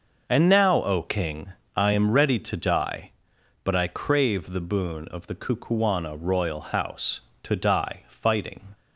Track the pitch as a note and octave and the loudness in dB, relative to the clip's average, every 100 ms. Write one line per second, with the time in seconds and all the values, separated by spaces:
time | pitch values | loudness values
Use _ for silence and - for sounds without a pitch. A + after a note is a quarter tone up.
0 | _ _ _ B2+ F3 G3 G3 C#3+ - F#2 | _ _ _ 4 6 6 6 2 2 0
1 | - G#2 E2 D2+ F#2+ - _ - G#2 G#2 | 0 -2 -2 -4 -12 -16 _ 0 2 4
2 | G#2 B2 C#3+ A#2+ - F2 F2+ E2 D2 G1+ | 4 4 2 0 -2 -2 0 0 0 -6
3 | - _ _ _ _ _ - F2+ F2+ - | -12 _ _ _ _ _ -2 0 -2 -4
4 | - D3 C3 G2 E2+ F#2 F2 G2+ F2+ D#2+ | 0 2 2 0 -2 -6 -2 -2 -2 -4
5 | D#2 F2 - F#2 - A#2+ - A2+ A2 F#2 | -8 -10 -8 -8 -4 -4 -2 0 2 0
6 | D#2+ D2+ E2+ F#2 E2+ D2+ - G2+ - - | -2 -4 0 0 0 -4 -4 -4 -4 -6
7 | - - _ _ - G2+ G#2 F#2 - - | -6 -6 _ _ -4 0 2 2 0 -8
8 | - - A2+ A2 - - - - _ | -18 -2 0 0 -4 -14 -18 -20 _